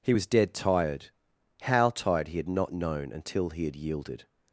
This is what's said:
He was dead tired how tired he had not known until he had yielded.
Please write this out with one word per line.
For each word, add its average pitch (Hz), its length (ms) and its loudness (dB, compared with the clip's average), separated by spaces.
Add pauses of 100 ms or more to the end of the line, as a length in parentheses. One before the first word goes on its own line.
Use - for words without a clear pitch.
He 127 120 2
was 110 160 2
dead 107 260 4
tired 85 560 0 (540)
how 120 260 4
tired 82 400 0
he 85 80 -4
had 80 100 -4
not 92 240 -2
known 80 400 -4
until 87 380 -4
he 80 160 -4
had 73 100 -6
yielded. 73 500 -6 (280)